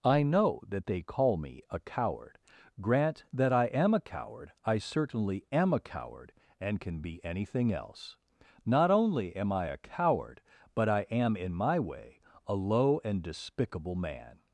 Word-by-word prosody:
I 140 Hz, +3 st, +6 dB
know 180 Hz, +9 st, +4 dB
that 100 Hz, -1 st, -6 dB
they 90 Hz, -, -2 dB
call 130 Hz, -, +2 dB
me 70 Hz, -5 st, -9 dB
a -, -, -5 dB
coward: -, -, -4 dB, 0.4 s
grant 140 Hz, +9 st, +2 dB
that 130 Hz, -1 st, +3 dB
I 120 Hz, -1 st, +6 dB
am 160 Hz, -, +3 dB
a 220 Hz, -, +5 dB
coward, -, -, -11 dB
I 110 Hz, 0 st, +3 dB
certainly 105 Hz, -7 st, -2 dB
am 175 Hz, +6 st, +4 dB
a -, -, +3 dB
coward, -, -, -12 dB, 0.3 s
and 100 Hz, +1 st, -2 dB
can 85 Hz, -3 st, -7 dB
be 85 Hz, +1 st, -10 dB
anything 105 Hz, +7 st, -1 dB
else. 95 Hz, -, -9 dB, 0.5 s
Not 150 Hz, +10 st, +6 dB
only 195 Hz, -, +3 dB
am 100 Hz, +1 st, -1 dB
I 95 Hz, -3 st, -1 dB
a -, -, -6 dB
coward, -, -, 0 dB, 0.3 s
but 110 Hz, -1 st, +2 dB
I 105 Hz, -1 st, +3 dB
am 115 Hz, -1 st, +2 dB
in 90 Hz, -1 st, -5 dB
my -, -, +2 dB
way -, -, -7 dB, 0.3 s
a -, -, -1 dB
low 115 Hz, +10 st, +3 dB
and 100 Hz, -4 st, -2 dB
despicable 85 Hz, +1 st, -5 dB
man. 90 Hz, 0 st, -7 dB
110 Hz, 170 wpm, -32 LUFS, 95-135 Hz, 0.5 s, I